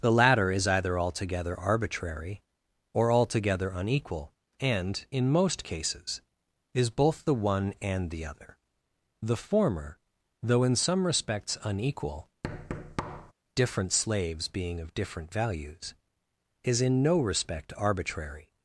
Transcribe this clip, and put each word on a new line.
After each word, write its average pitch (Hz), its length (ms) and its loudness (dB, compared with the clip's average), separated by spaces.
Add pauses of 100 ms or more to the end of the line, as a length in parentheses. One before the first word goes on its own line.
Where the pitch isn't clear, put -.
The 117 100 4
latter 117 400 6
is 98 160 0
either 92 300 2
altogether 87 600 -2
arbitrary, 95 840 -4 (500)
or 117 200 2
altogether 104 580 2
unequal, 92 640 -2 (260)
and, 98 520 -2
in 127 180 2
most 175 360 2
cases, - 560 -8 (520)
is 123 160 2
both 147 360 2
the 151 80 2
one 98 480 2
and 95 280 -2
the 80 160 -8
other; - 320 -14 (640)
the 113 140 0
former, 101 640 0 (420)
though 120 220 4
in 127 140 4
some 185 280 0
respects - 580 -2
unequal, 98 680 -4 (1300)
different 110 380 0
slaves 85 540 -2
being 87 320 -4
of 82 140 -10
different 85 400 -6
values, 98 640 -4 (680)
is 123 200 2
in 127 180 4
no 165 180 4
respect 87 600 -2
arbitrary. 82 720 -2 (120)